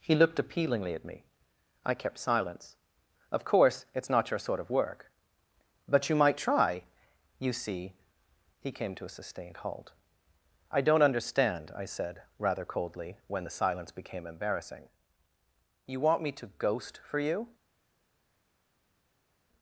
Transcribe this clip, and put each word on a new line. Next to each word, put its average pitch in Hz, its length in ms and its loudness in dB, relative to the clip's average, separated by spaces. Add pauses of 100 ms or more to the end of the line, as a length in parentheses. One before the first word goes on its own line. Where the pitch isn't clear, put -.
He 160 140 4
looked 160 240 6
appealingly 120 560 -2
at 80 100 -10
me. 85 200 -14 (600)
I 127 80 0
kept - 240 -4
silence. 101 580 -2 (560)
"Of - 140 -2
course, 147 480 6
it's - 160 -6
not 123 220 2
your 104 80 -2
sort 101 200 -2
of 87 120 -8
work. - 400 -2 (760)
But 139 220 4
you 160 60 4
might 143 220 4
try... 98 440 0 (560)
You 127 160 -2
see..." 95 400 -6 (680)
He 139 120 -6
came 98 240 -6
to 92 100 -10
a 87 100 -12
sustained 90 420 -14
halt. - 360 -10 (800)
"I 147 100 2
don't 156 220 6
understand," 117 720 2
I 98 100 -6
said, 90 380 -8 (160)
rather 95 260 0
coldly, 87 520 -6 (100)
when 95 180 -4
the - 60 -8
silence 90 420 -2
became 90 340 -10
embarrassing. 85 600 -6 (1000)
"You 131 140 -6
want 160 240 4
me 147 80 0
to 123 160 -12
'ghost' - 540 -2
for - 180 -4
you?" 170 300 -2 (2000)